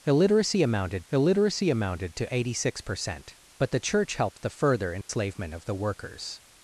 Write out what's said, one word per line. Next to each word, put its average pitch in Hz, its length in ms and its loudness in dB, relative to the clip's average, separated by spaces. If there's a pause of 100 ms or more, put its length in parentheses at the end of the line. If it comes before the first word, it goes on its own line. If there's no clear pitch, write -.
Illiteracy 196 600 4
amounted 101 460 0
illiteracy 185 640 2
amounted 95 460 -2
to - 160 -6
eighty 123 220 -2
six - 280 -4
percent. - 540 -8 (220)
But 135 140 0
the 131 80 0
Church - 340 0
helped - 300 -4
the 110 60 -2
further 101 440 0
enslavement 95 640 -6
of 85 100 -12
the 104 80 -4
workers. - 680 -6 (240)